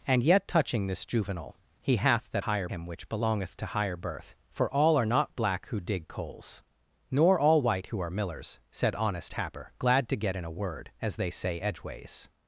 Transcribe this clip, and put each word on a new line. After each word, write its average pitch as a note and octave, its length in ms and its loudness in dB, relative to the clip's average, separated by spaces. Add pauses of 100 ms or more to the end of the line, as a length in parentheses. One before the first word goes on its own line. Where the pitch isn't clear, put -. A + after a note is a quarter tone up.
And B2+ 160 4
yet, F3 240 4
touching A2+ 400 2
this F#2+ 180 -2
juvenal, G2 500 -2 (260)
he B2+ 160 4
hath A#2 340 2
that G2+ 140 0
higher G2+ 300 0
him E2+ 180 -6
which E2+ 220 -8
belongeth G#2+ 500 0
to G2 80 -4
higher G2+ 300 -2
birth, F2 400 -8 (140)
for - 220 0
all D3+ 240 4
are A#2+ 100 4
not B2 300 0
black G2 320 -2
who G#2+ 120 -2
dig F2+ 280 -4
coals" C#2+ 540 -8 (480)
"Nor D#3+ 280 6
all D3 240 6
white G2 260 0
who G#2 120 -4
are E2+ 100 -2
millers," F2+ 500 -4 (120)
said - 240 0
honest G2 380 -2
Happer, E2+ 440 -6
glad B2 300 2
to C3+ 80 0
get G2 200 -2
in F2+ 80 -4
a E2+ 60 -6
word, E2+ 400 -6 (100)
as G#2+ 160 -4
they F#2 140 -2
say, F2 300 -2
edgeways. - 680 -8 (200)